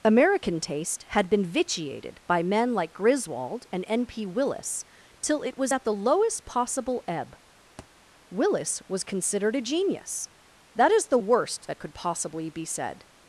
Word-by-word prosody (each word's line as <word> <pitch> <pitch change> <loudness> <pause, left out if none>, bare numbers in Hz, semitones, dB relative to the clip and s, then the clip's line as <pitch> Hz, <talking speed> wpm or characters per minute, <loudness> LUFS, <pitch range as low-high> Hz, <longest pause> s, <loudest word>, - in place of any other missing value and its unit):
American 230 - +6
taste 155 +1 -3
had 205 -4 +2
been 205 -2 +4
vitiated 170 - -2
by 175 -1 +3
men 220 +7 +2
like 170 -6 -1
Griswold 230 - 0
and 185 -1 -4
N. 230 +3 0
P. 220 -2 -8
Willis 240 +9 -2 0.4
till 300 -2 +1
it 250 - -5
was 270 +1 +1
at 265 -1 +1
the 220 - +1
lowest 320 - +2
possible 250 0 -2
ebb. - - -6 0.9
Willis 405 - 0
was 190 -1 -2
considered 205 +3 0
a 275 - 0
genius, 330 - -1 0.5
that - - +6
is 440 -5 +5
the 260 - +5
worst 245 0 +2
that - - -7
could - - -12
possibly 165 -2 -4
be 160 +1 -9
said. - - -5
220 Hz, 160 wpm, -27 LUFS, 180-265 Hz, 0.9 s, American